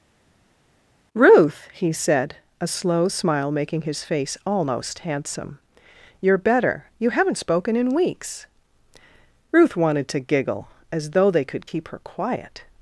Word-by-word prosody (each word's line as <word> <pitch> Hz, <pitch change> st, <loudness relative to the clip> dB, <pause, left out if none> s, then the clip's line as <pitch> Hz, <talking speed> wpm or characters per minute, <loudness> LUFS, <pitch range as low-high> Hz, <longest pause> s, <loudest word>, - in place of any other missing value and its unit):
"Ruth," 445 Hz, 0 st, +7 dB
he 170 Hz, -5 st, -2 dB
said, 150 Hz, -3 st, 0 dB, 0.2 s
a 175 Hz, -, -2 dB
slow 170 Hz, 0 st, 0 dB
smile 150 Hz, -8 st, -1 dB
making 150 Hz, +2 st, -3 dB
his 150 Hz, -2 st, -6 dB
face 150 Hz, -4 st, -3 dB
almost 170 Hz, -, -3 dB
handsome, 150 Hz, -1 st, -7 dB, 0.6 s
"you're 190 Hz, 0 st, +4 dB
better. 225 Hz, +7 st, +1 dB
You 235 Hz, +1 st, +1 dB
haven't 365 Hz, +4 st, +1 dB
spoken 180 Hz, +7 st, -1 dB
in 250 Hz, +3 st, +1 dB
weeks." 360 Hz, +4 st, -3 dB, 1.0 s
Ruth 325 Hz, -, +5 dB
wanted 150 Hz, -5 st, +1 dB
to 150 Hz, -, -3 dB
giggle. 135 Hz, +1 st, -2 dB, 0.2 s
As 155 Hz, -2 st, -5 dB
though 190 Hz, +4 st, +4 dB
they 160 Hz, -7 st, +1 dB
could -, -, -10 dB
keep -, -, -8 dB
her -, -, -13 dB
quiet. -, -, -8 dB
170 Hz, 135 wpm, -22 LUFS, 150-205 Hz, 1.0 s, Ruth